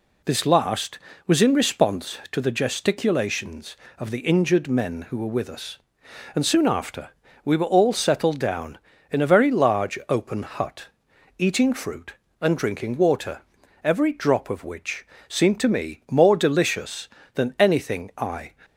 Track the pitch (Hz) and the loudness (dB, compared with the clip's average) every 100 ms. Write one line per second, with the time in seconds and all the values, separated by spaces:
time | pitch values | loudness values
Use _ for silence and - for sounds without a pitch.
0 | _ _ - 139 143 165 95 104 - - | _ _ -4 -2 4 2 2 -6 -6 -14
1 | - - - 156 233 277 - - 113 95 | -20 -12 0 4 4 4 0 2 0 0
2 | - - - - 131 117 127 - - 202 | -8 -14 -8 -4 -4 -2 -4 0 -2 0
3 | 220 160 104 - 95 78 - - - - | 0 0 -2 -6 -8 -14 -16 -20 -20 -12
4 | 113 120 165 175 170 175 143 127 98 85 | -8 -4 2 2 4 0 2 -2 -2 -8
5 | 82 120 110 117 104 80 - - _ _ | -8 -8 -4 -4 -6 -12 -16 -16 _ _
6 | - - - - 143 330 285 98 - - | -20 -20 -8 -4 0 2 2 0 -4 -14
7 | - _ _ _ - 156 170 185 220 220 | -16 _ _ _ -2 0 4 4 4 2
8 | - 147 160 147 127 87 82 71 _ _ | 0 0 0 0 -4 -4 -8 -14 _ _
9 | _ 143 143 185 285 226 131 104 101 - | _ -2 4 4 6 4 4 4 -2 -6
10 | - 123 - 107 101 - 92 - - _ | -2 -2 -2 -8 -8 -6 -6 -6 -20 _
11 | _ _ _ - 185 185 262 247 - 82 | _ _ _ -2 -2 2 0 0 -8 -10
12 | 82 - _ _ 160 165 117 98 113 127 | -16 -20 _ _ -2 0 -2 -4 -6 2
13 | 175 139 - 78 _ _ _ _ 151 185 | 2 2 -4 -12 _ _ _ _ -2 0
14 | 302 294 147 127 - 98 82 82 - - | 0 0 2 2 0 -10 -8 -12 -10 -12
15 | _ - _ - 180 208 247 143 80 78 | _ -20 _ 2 2 2 0 0 -4 -12
16 | _ 139 180 196 156 151 160 - - - | _ 6 6 6 2 2 0 -4 -10 -14
17 | - - - - 127 - 202 151 - 95 | -16 -20 -10 -4 -4 2 2 2 -2 -10
18 | 90 - 101 82 78 _ _ | -10 -8 -6 -6 -12 _ _